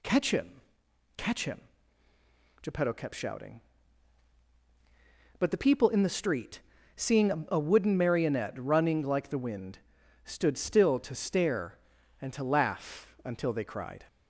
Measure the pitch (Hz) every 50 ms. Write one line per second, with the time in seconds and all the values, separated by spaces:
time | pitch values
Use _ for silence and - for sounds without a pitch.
0 | - - 214 277 - - - - 82 87 - - _ _ _ _ _ _ _ _
1 | _ _ _ - - 202 233 - - - - - - _ _ _ _ _ _ _
2 | _ _ _ _ _ _ _ _ _ _ _ _ - 156 - - 147 120 113 -
3 | - 113 - - - 107 104 101 104 101 110 117 _ _ _ _ _ _ _ _
4 | _ _ _ _ _ _ _ _ _ _ _ _ _ _ _ _ _ _ _ _
5 | _ _ _ _ _ _ _ - 185 170 - - - 269 277 - 233 214 220 202
6 | 196 180 - - - 208 156 123 107 - - - _ _ _ _ _ _ _ -
7 | - - 233 220 208 202 185 165 156 - 185 160 147 151 196 220 185 214 196 180
8 | 180 175 175 170 165 156 143 127 107 98 - 127 123 135 151 160 160 165 160 156
9 | 143 139 139 143 147 - 151 135 123 120 107 98 95 92 92 - _ _ _ _
10 | _ _ _ _ _ - - - - 156 - - - - - 214 196 160 131 123
11 | - - 135 - - - - 185 175 156 123 104 87 87 - _ _ _ _ _
12 | _ _ _ _ 143 131 123 139 135 127 143 147 135 107 95 - - - - -
13 | - - - - _ 131 120 - - 131 107 113 104 - - 107 90 90 95 95
14 | - - _ _ _